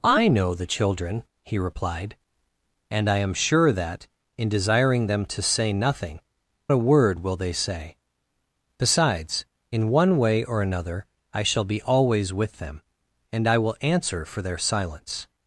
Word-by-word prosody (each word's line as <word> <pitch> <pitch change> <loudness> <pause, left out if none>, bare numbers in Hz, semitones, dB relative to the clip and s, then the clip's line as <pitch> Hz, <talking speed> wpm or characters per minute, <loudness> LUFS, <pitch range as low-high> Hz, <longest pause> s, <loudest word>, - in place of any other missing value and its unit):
"I 230 -1 +6
know 95 - +3
the 90 +1 -6
children," 100 +3 -2 0.2
he 105 - -4
replied; 90 +2 -5 0.7
"and 105 0 -1
I 100 -1 +3
am 100 -2 -2
sure 155 -1 +5
that, 90 -6 -6 0.3
in 110 -2 -2
desiring 110 +4 +3
them 105 -1 -1
to 100 - -6
say 110 +1 +2
nothing, 100 - -2 0.5
a 135 - +5
word 120 - +4
will 95 +1 -3
they 90 -2 -4
say. 85 -2 -4 0.8
Besides, 80 -1 +2 0.2
in 110 -2 -1
one 170 +6 +5
way 110 -2 +3
or 115 -3 -2
another, 90 0 -5 0.3
I 105 - -3
shall 110 +2 +2
be 105 +2 -3
always 120 -7 +2
with 105 +3 -4
them, 75 -2 -12 0.5
and 115 0 -1
I 115 +1 +5
will 110 0 -1
answer 145 - 0
for 90 +6 -8
their 90 -2 -6
silence." 90 -5 -3
105 Hz, 160 wpm, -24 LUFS, 90-115 Hz, 0.8 s, I